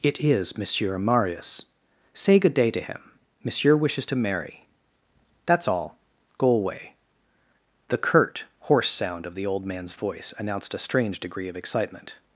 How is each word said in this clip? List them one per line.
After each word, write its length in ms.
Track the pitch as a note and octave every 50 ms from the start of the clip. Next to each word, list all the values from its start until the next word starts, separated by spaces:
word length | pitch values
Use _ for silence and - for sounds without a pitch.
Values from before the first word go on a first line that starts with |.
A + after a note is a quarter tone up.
| -
It 160 | D3 C#3 -
is 380 | D3+ D3+ C3+ G2+ F2+ - -
Monsieur 400 | A2 G2+ - - - A2 F#2+ F#2+
Marius. 680 | F#2 G2 A2 B2 A#2+ G#2 F#2 E2+ - - - - - - _ _ _ _ _ _ _ _ _
Say 280 | _ - - - G3 G3
good 160 | G3+ E3+ C3+
day 160 | C3+ A#2+ A2+
to 100 | - F2+
him. 300 | - - - - - - _ _ _ _ _ _ _
Monsieur 320 | A#2+ - - - D3 D3+
wishes 280 | D3+ D#3 C#3+ - - B2+
to 80 | - C#3
marry. 500 | B2+ A2+ G2+ G2 F2 D2+ - - - _ _ _ _ _ _ _ _ _ _ _ _ _ _ _ _ _
That's 220 | - F3 E3+ -
all. 320 | - F#2+ F2 D#2+ D#2 - _ _ _ _ _ _ _ _ -
Go 80 | C3+
away." 480 | B2+ A#2+ A2 G2 F#2 - - - - _ _ _ _ _ _ _ _ _ _ _ _ _ _ _ _ _ _ _ _
The 100 | A#2+ -
curt, 460 | - - - E3 A#2+ - - - - _ _ _
hoarse 280 | - - D3+ B2 G#2+ -
sound 380 | - - G#2+ F2+ F2 E2+ E2
of 80 | F2 F2
the 100 | F#2 G2
old 180 | G2 F#2+ G2 F#2+
man's 300 | F#2+ F#2 F2+ F2+ F2 -
voice 400 | - G#2+ G2 E2 D#2 - - - -
announced 340 | G#2+ G#2 G2+ G2+ - - -
a 60 | F#2+
strange 400 | - - - C3 A#2+ G#2 F#2 -
degree 300 | - F2+ - F#2+ F#2 F2+
of 80 | F2
excitement. 580 | F2+ - - - A#2+ G#2 - F2+ - - - - _ _ _ _